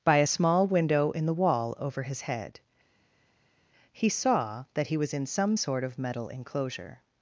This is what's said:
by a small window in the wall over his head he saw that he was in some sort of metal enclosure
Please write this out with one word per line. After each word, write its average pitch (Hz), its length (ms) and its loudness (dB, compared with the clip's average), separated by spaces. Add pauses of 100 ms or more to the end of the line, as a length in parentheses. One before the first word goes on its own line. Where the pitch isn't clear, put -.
by 151 140 6
a 147 100 6
small 175 400 4
window 151 460 2
in 156 140 -2
the 165 80 0
wall 135 440 0
over 135 260 -6
his 131 180 -8
head 117 400 -8 (1300)
he 220 160 2
saw 131 640 0
that 151 140 -2
he 160 100 0
was 147 160 0
in 139 120 -4
some 202 300 0
sort 135 300 0
of 127 160 -6
metal 123 300 -4
enclosure 131 720 -8 (200)